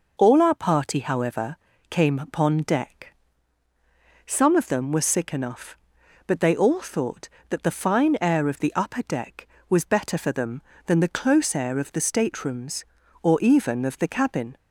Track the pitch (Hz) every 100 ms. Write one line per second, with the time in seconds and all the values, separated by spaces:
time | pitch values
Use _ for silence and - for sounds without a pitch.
0 | _ - 202 294 339 - - 151 139 147
1 | - 131 123 - 113 156 _ _ _ -
2 | 151 139 151 - 151 156 151 143 - _
3 | - _ _ _ _ _ _ _ _ _
4 | _ _ - - 277 349 - 131 135 156
5 | - 185 165 139 123 117 - - _ _
6 | _ _ - 170 165 165 202 359 - -
7 | 123 - - _ _ 175 175 - 185 214
8 | 302 302 175 165 143 139 151 - 202 247
9 | - 135 113 - - _ _ 180 - 208
10 | - 170 147 135 117 123 _ - - 170
11 | 175 - 262 302 - 147 127 131 143 160
12 | - 226 226 - 143 123 127 - - _
13 | _ _ 170 160 226 285 - 120 131 -
14 | 165 - 262 143 117 135 _